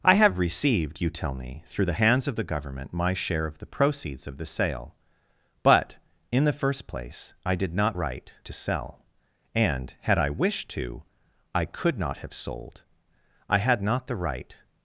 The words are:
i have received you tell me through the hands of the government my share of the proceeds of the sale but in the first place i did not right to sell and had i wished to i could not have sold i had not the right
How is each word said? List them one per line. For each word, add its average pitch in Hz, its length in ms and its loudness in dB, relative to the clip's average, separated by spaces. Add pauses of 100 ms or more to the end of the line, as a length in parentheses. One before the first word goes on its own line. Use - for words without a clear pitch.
i 92 120 6
have 98 240 4
received 87 600 2
you 82 120 2
tell 69 240 -4
me 64 320 -10
through - 180 0
the 87 80 0
hands 113 340 2
of 117 100 -2
the 110 80 -4
government 69 500 -6
my 87 180 0
share 80 340 -2
of 76 120 -6
the - 80 -12
proceeds 139 600 -2
of 67 120 -10
the 80 80 -6
sale 71 500 -2 (640)
but 120 360 4 (340)
in 139 140 2
the 147 80 2
first 139 340 -4
place - 460 -8 (100)
i 92 120 2
did 87 180 -2
not 104 240 2
right 73 540 -6
to - 80 -8
sell - 520 -4 (480)
and 71 480 2
had 104 160 4
i 73 140 2
wished 127 380 -2
to 60 340 -6 (500)
i 87 120 2
could 147 340 -2
not 76 180 -2
have - 160 -10
sold - 480 -8 (680)
i 101 120 4
had 113 240 2
not 113 240 0
the 123 80 -4
right 78 460 -6 (220)